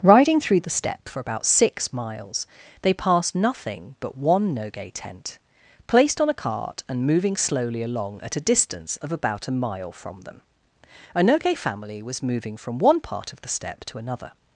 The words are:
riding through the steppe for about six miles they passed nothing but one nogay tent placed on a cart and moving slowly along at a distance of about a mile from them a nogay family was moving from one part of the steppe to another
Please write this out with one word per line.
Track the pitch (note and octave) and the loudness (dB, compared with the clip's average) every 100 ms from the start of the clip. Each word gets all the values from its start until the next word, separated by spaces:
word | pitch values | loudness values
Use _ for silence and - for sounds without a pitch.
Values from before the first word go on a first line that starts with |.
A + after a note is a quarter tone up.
riding | F#3 A3 C#4+ D#4+ | 10 10 8 4
through | - F#3+ | 4 2
the | E3 | 2
steppe | - - - - | -4 -4 -6 -10
for | C3+ | -10
about | B2 A2 | -6 -4
six | - - C#4+ - - | 0 4 4 2 -6
miles | B2+ A2+ A2 G2+ - - - - - | -6 -6 -8 -10 -10 -10 -18 -20 -2
they | F#3+ | 0
passed | F#3 F#3+ F3 F3 | 2 2 2 2
nothing | F3+ A3 C4 A#2 F#2 F#2 C3+ | 0 0 0 -8 -8 -12 -10
but | A#2+ C3 | -10 -2
one | C#3+ F#3+ G#3 | 2 2 2
nogay | B2+ G#2+ G2+ F#2+ | -2 -4 -8 -12
tent | - G2+ F#2 - - _ _ _ _ | -12 -12 -12 -14 -14 _ _ _ _
placed | - A#3 C#4+ - | 2 4 4 2
on | D4+ | 0
a | |
cart | C#4+ B2 A2 A2+ - - | 0 -4 -4 -6 -10 -6
and | B2+ | -2
moving | C3 E3 G3 G3 | 2 2 0 -2
slowly | - C#3 A#2+ A#2 | -2 -2 -2 -4
along | A#2 A#2+ G2+ G#2 | -4 -4 -6 -8
at | - | -8
a | D3+ | -2
distance | D#3+ A#3 - F2 D#2+ - | 2 2 2 -6 -12 -10
of | C#3+ | -8
about | D#3+ A#2 G#2 - | -2 -2 -2 -4
a | B2+ | -2
mile | B2 F#2+ F2+ | -2 -4 -10
from | - - F#2+ | -10 -14 -12
them | F2+ - _ _ _ _ _ - - | -16 -18 _ _ _ _ _ -20 -8
a | F3 | 2
nogay | F#3 D#4 F4+ | 4 4 2
family | F4 - G#2 G#2 G#2 | -2 -4 -6 -10 -10
was | A2 C3 | -8 -4
moving | B2+ A#2+ A2 G#2+ | -2 -2 -4 -10
from | - A#2+ | -8 2
one | A3 E4 | 4 4
part | - F#2+ - | -2 -8 -8
of | C3 | -14
the | - | -8
steppe | - F2+ F2 | -8 -8 -10
to | - A#2 | -12 -10
another | A#2 A#2+ - _ _ | -8 -8 -10 _ _